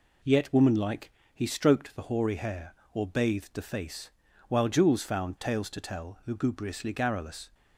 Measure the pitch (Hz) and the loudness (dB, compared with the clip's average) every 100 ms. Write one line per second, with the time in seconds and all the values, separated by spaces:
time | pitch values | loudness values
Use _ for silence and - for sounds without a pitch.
0 | _ _ 135 139 139 131 131 107 104 117 | _ _ 2 2 4 6 6 6 0 -4
1 | - _ _ _ 120 - 151 143 - - | -10 _ _ _ -6 2 4 4 2 -14
2 | - 117 110 98 113 90 85 _ _ 113 | -4 0 0 -2 -6 -8 -12 _ _ -6
3 | 101 120 120 101 - - - 113 82 - | -4 0 0 0 -6 -12 -8 -8 -8 -12
4 | - _ _ _ _ 120 117 117 185 117 | -16 _ _ _ _ 0 2 4 4 4
5 | - 101 90 87 131 110 104 101 - 90 | -2 -4 -4 -6 -4 -2 -4 -10 -10 -10
6 | 85 98 - 110 127 - 101 87 110 104 | -12 -14 -10 -2 -2 -2 -8 -6 -8 -2
7 | 123 101 80 - - _ _ | -2 -2 -8 -14 -18 _ _